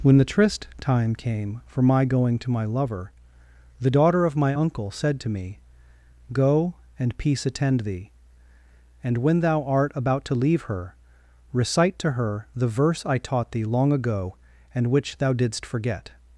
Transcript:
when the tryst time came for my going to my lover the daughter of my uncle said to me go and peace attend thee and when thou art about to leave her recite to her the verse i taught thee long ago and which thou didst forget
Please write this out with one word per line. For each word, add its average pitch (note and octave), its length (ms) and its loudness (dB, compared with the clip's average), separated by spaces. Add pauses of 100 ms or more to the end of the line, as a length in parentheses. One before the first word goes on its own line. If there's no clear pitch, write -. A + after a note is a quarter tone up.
when C#3 140 8
the C3+ 80 6
tryst - 420 0 (120)
time A#2 340 0
came A2 540 -6
for - 160 0
my C3 220 4
going B2 340 2
to B2+ 120 -4
my A2+ 140 -2
lover A2 460 -4 (680)
the B2+ 120 2
daughter E3+ 340 4
of D3+ 100 -2
my C#3+ 200 2
uncle C#3+ 400 -2
said D3 260 -2
to A#2+ 100 -6
me G2 300 -6 (720)
go C#3+ 440 2 (220)
and B2 200 -2
peace D3 280 -2
attend C3 360 0
thee G2+ 320 -8 (920)
and A#2+ 140 0
when D#3 240 2
thou D#3+ 200 2
art C#3 360 0
about C3 300 0
to C#3 80 -2
leave D3 280 2
her F#2 320 -8 (560)
recite E3+ 480 0
to D3+ 140 -2
her A2 420 -4
the B2 140 -2
verse C#3+ 360 0
i C#3 120 0
taught A#2+ 340 -4
thee A2+ 140 -4
long B2+ 260 0
ago A2 460 -2 (360)
and B2 140 0
which C#3 300 0
thou C3+ 160 0
didst A#2+ 320 -2
forget A2+ 480 -6 (240)